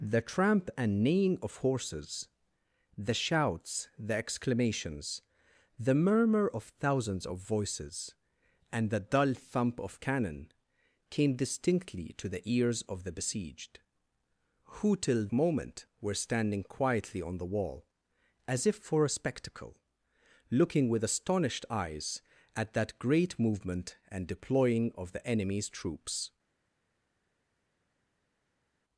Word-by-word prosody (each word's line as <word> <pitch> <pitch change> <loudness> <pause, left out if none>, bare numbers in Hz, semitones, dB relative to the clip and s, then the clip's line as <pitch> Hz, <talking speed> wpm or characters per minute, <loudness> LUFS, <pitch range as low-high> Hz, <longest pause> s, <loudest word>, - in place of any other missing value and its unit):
The 115 +2 +2
tramp 190 - +3
and 105 -5 +2
neighing 180 +6 +5
of - - -6
horses, 100 - -2 0.7
the 105 +4 -1
shouts, 140 - +1
the 110 0 -2
exclamations, 110 - -1 0.6
the 130 +3 +3
murmur 210 +7 +6
of 110 -1 -6
thousands 120 -11 0
of 90 - -6
voices, 95 -6 -4 0.6
and 115 -2 0
the 110 - +1
dull 135 +7 +3
thump 120 -1 -1
of - - -8
cannon, 95 - -2 0.6
came 145 -3 +3
distinctly 135 - -1
to - - -6
the 90 -2 -6
ears 120 -1 +3
of 90 -2 -9
the 90 - -6
besieged, 90 - -5 0.8
who 210 -1 +1
till 125 - +1
moment 145 - +1 0.2
were 100 -1 -2
standing 105 -3 0
quietly 115 -8 -1
on 85 +1 -6
the 90 - -7
wall, 100 0 -4 0.6
as 130 +5 +1
if 215 - +5
for 155 -7 +2
a 140 - +2
spectacle, - - -7 0.7
looking 140 0 +5
with 115 -1 +2
astonished 185 - +1
eyes 80 -9 -3 0.3
at - - -3
that - - -1
great 155 +8 +3
movement 95 -5 -1
and 95 -3 -7
deploying 120 -2 +2
of 90 0 -9
the - - -8
enemy's 105 -3 0
troops. - - -5
115 Hz, 120 wpm, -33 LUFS, 100-135 Hz, 0.8 s, murmur